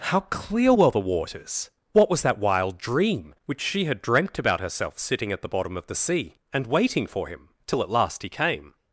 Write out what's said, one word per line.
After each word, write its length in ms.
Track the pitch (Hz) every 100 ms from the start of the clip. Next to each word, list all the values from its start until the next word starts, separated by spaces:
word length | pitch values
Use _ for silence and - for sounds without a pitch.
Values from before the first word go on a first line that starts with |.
How 160 | - 185 -
clear 420 | - - 214 254
were 220 | 240 160
the 80 | 110
waters! 680 | 92 87 80 - - - - _ _
What 160 | 214 208
was 140 | 156
that 160 | 139 104
wild 400 | 101 92 92 90
dream 560 | - 127 214 143 76 _ -
which 140 | 139
she 240 | - 196
had 160 | 165 117
dreamt 380 | - 123 190 -
about 220 | 110 87
herself 360 | 90 - 82 -
sitting 360 | - 131 104
at 100 | 95
the 100 | 87
bottom 240 | 95 87 90
of 120 | -
the 80 | -
sea, 400 | - 175 90 _ _
and 140 | 139 117
waiting 400 | 156 247 160 107
for 220 | 98 76
him, 200 | 85 _ _ -
till 120 | 135
at 160 | 92 117
last 280 | 98 -
he 40 | 101
came. 460 | - 165 110 73 _ _